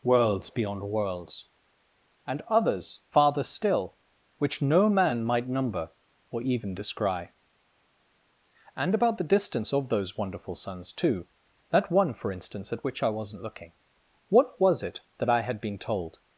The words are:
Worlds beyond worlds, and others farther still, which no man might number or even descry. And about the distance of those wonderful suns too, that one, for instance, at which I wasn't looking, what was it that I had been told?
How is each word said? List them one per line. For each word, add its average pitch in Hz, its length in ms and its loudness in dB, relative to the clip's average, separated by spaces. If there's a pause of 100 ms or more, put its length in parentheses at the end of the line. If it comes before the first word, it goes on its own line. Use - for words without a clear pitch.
Worlds 120 460 4
beyond 101 340 -4
worlds, 101 640 -4 (760)
and 139 240 -6
others 147 600 0
farther 147 340 4
still, 135 520 0 (420)
which - 240 -2
no 160 280 6
man 170 340 2
might 120 240 0
number 123 420 -2 (420)
or 117 100 -4
even 117 320 -2
descry. 92 580 -2 (1400)
And 160 200 0
about 220 220 2
the - 60 -4
distance 151 500 0
of 139 160 0
those 98 280 -2
wonderful 95 380 -6
suns 90 380 -8
too, 110 340 0 (440)
that 190 200 2
one, 170 220 2
for 107 180 -6
instance, 95 420 -8
at - 120 -8
which 131 200 -4
I 120 60 2
wasn't 104 340 -6
looking, 87 300 -12 (560)
what 233 320 4
was 180 220 4
it 90 180 -8 (180)
that 113 100 0
I 120 120 4
had 110 200 -6
been 101 180 -6
told? 92 400 -4 (180)